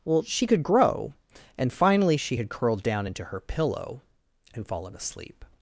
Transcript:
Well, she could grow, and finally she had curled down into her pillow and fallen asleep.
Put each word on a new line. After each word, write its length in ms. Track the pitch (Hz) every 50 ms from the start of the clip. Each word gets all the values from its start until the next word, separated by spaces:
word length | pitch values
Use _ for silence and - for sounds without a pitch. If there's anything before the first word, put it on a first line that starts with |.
| _
Well, 200 | 160 160 160 -
she 240 | - - - 254
could 160 | 220 233 170 147
grow, 500 | - 196 254 - - - - 107 - - _ _ _ _ - - _ _
and 140 | - 131 123
finally 460 | - - 175 196 196 202 196 175 156
she 200 | 143 - - 127
had 140 | 113 113 113
curled 320 | - - 123 117 110 98
down 240 | 95 117 107 104 101
into 220 | 95 - - -
her 140 | - 101 92
pillow 600 | _ - - 156 160 135 - - - - - 139 _ _ _ _ _ _ _ _ _ _ -
and 120 | 117 104
fallen 280 | - 95 85 92 92 98
asleep. 500 | - - - - - - - - _ - - _ _